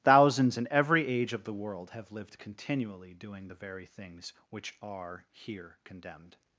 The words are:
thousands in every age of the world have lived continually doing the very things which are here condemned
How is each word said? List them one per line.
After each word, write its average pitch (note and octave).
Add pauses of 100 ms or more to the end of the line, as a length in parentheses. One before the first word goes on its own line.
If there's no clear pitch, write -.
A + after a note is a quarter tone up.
thousands C3+
in A#2+
every D3
age A#2+
of G#2+
the A2
world G2+
have A2+
lived G#2
continually G#2
doing F#2+
the F2+
very F#2+
things F2 (180)
which -
are F#2
here F2+
condemned F2 (200)